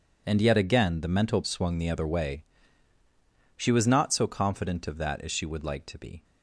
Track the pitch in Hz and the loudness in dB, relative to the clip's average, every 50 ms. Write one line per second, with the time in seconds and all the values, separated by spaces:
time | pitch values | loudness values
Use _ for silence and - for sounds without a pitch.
0 | _ _ _ _ _ 101 104 104 104 113 113 107 95 90 120 123 107 87 82 80 | _ _ _ _ _ 0 2 4 4 6 6 4 4 4 4 4 4 2 0 -2
1 | 78 85 90 98 110 113 - 98 - - - - 92 87 85 85 82 85 82 80 | -2 0 2 2 2 2 2 0 0 -2 -4 -2 -2 0 0 0 -2 -2 -2 -2
2 | 80 78 82 85 78 71 69 73 - _ _ _ _ _ _ _ _ _ _ _ | -2 -2 -2 -2 -2 -4 -6 -8 -12 _ _ _ _ _ _ _ _ _ _ _
3 | _ _ _ _ _ _ _ _ _ _ _ - - 127 120 120 107 120 127 139 | _ _ _ _ _ _ _ _ _ _ _ -4 0 2 2 4 4 4 4 4
4 | 156 - - - 117 98 - - 101 101 95 - 95 92 87 85 - - 73 78 | 2 0 0 0 0 -2 0 0 0 0 0 -2 -4 -4 -4 -4 -6 -8 -6 -4
5 | 78 73 71 - - - - - - 78 78 80 73 73 71 71 - - - 80 | -4 -4 -4 -6 -8 -8 -6 -6 -6 -6 -8 -6 -6 -6 -8 -8 -10 -16 -18 -16
6 | - - 85 80 _ _ _ _ | -16 -16 -16 -18 _ _ _ _